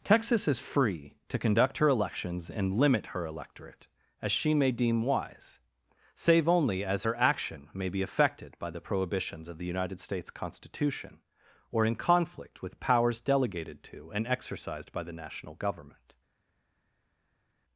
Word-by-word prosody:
Texas 225 0 +4
is 140 -5 +3
free 100 - -1
to - - -1
conduct 110 +4 +3
her 150 - +5
elections 90 - -1
and 95 -3 -1
limit 130 0 +4
her 90 - -4
electorate 80 -2 -11 0.3
as - - -2
she 155 0 +3
may 135 -3 +4
deem 115 -2 +1
wise, 135 +1 -3 0.6
save 165 -1 +5
only 140 - +3
as 100 0 -1
her 115 +1 0
action 100 - +1
may 95 -1 -3
be 95 +1 -2
affected 95 - 0
by 85 - -5
the 85 0 -9
prohibitions 95 -4 -3
of 85 -2 -11
the 90 - -6
United 95 +1 -3
States 90 -1 -5
Constitution 145 -2 -5 0.5
or 110 -1 +2
in 115 +1 +1
conflict 175 - +1
with 95 0 -9
powers 120 -1 +3
delegated 120 -10 -1
to - - -15
and 105 +2 -1
exercised 125 +1 -4
by - - -4
the 85 +1 -10
National 80 -3 -10
Government. - - -7
110 Hz, 150 wpm, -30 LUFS, 90-135 Hz, 0.6 s, her